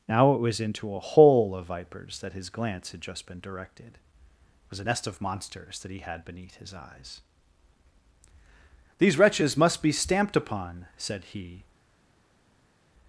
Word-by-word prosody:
Now, 130 +6 +5
it 135 - -2
was 115 -2 -2
into 105 -2 -7
a 95 - -8
hole 130 - +6
of 90 -2 -11
vipers 90 0 -12
that 95 -2 -12
his 95 -2 -12
glance 110 -5 -8
had - - -17
just - - -12
been 90 -1 -17
directed, 95 +5 -16
it 75 -3 -36
was 100 - -12
a - - -11
nest 120 +2 -3
of 100 -3 -11
monsters 95 -1 -10
that 100 - -15
he 95 - -13
had 85 -2 -12
beneath 90 +1 -18
his 95 - -17
eyes. 70 -10 -18 1.8
"These 185 +1 +4
wretches 195 -9 +4
must 170 +1 +3
be 155 -1 +2
stamped 190 +6 0
upon," 90 - -5
said 100 -5 -8
he. 95 -2 -16
100 Hz, 160 wpm, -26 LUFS, 90-120 Hz, 1.8 s, hole